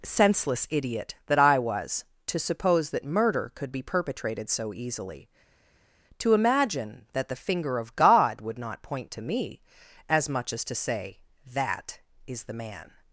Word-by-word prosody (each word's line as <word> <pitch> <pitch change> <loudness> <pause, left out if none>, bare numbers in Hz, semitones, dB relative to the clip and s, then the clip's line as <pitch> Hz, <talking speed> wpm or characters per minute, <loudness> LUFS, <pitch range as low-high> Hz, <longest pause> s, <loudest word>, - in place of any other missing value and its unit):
Senseless 200 - +3
idiot 130 -7 -3
that 145 - +3
I 140 -1 +8
was 115 -2 -3 0.2
to 170 - -2
suppose 165 -1 +2
that - - -4
murder 215 +9 +1
could 140 -3 -8
be 130 -1 -6
perpetrated 135 -11 -3
so 110 -2 -1
easily, 120 -5 -8 0.9
to 225 -1 +4
imagine 215 - +2
that 130 0 -3
the 130 - -5
finger 145 -4 -2
of 115 0 -10
God - - +7
would 115 +2 -8
not 115 -4 -9
point 135 -4 -7
to 110 - -9
me, 230 - -4 0.5
as 155 -1 +3
much 125 -3 -3
as 115 - -3
to - - -6
say - - -4 0.2
'That 135 +1 -4 0.3
is 120 -2 -8
the 105 - -11
man.' 110 -7 -11
130 Hz, 160 wpm, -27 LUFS, 115-165 Hz, 0.9 s, I